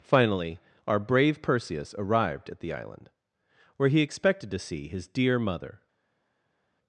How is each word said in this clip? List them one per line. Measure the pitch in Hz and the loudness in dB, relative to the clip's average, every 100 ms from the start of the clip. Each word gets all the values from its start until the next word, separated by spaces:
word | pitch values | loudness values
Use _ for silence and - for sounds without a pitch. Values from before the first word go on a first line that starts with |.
Finally, | - 139 113 95 85 85 _ _ - | 4 4 4 2 -2 -8 _ _ -2
our | 104 | -2
brave | 104 127 147 151 | 2 4 4 0
Perseus | - 123 - 76 71 - | -2 -2 -2 -8 -8 -8
arrived | 98 113 98 69 - | 0 2 2 -4 -10
at | 87 | -10
the | 85 | -8
island, | 69 53 50 - _ _ _ _ _ _ - | -8 -10 -18 -20 _ _ _ _ _ _ 0
where | 139 | 2
he | 156 | 4
expected | 147 - 190 190 104 | 0 0 0 0 -6
to | 92 | -8
see | - 78 73 | -6 -10 -8
his | 92 87 | -10 -6
dear | 131 127 123 | 0 2 2
mother. | 107 85 - - _ _ _ _ _ _ _ _ _ _ | 0 -4 -8 -18 _ _ _ _ _ _ _ _ _ _